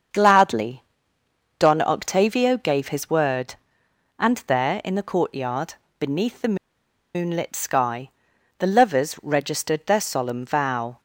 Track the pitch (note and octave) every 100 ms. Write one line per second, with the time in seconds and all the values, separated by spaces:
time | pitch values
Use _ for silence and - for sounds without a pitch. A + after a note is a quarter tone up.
0 | _ G3+ G#3 G3 G3 A2 A2 C3 _ _
1 | _ _ _ _ _ _ D#3+ D#3 - D#3
2 | - F#3 G#3+ B3 B3 B3+ - C#3 C#3 D3
3 | - D#3+ C#3+ B2+ B2+ - _ _ _ _
4 | _ - G#3+ B3 - C3 C3 F#3+ - F#3+
5 | G3 F#3 D#3+ C3+ B2 B2+ E3 - _ _
6 | C#3+ D3 A#3 - A#3 G3 _ _ _ _
7 | _ F3 F3 E3+ - - - C#3 B2 A#2
8 | C3 _ _ _ _ _ F3+ G#3 A#3+ C#3
9 | D3+ - D3 D3 C#3+ D3 - D#3 - G#3
10 | - C3 B2 A#2+ B2+ D3+ C#3 B2 A#2 A#2+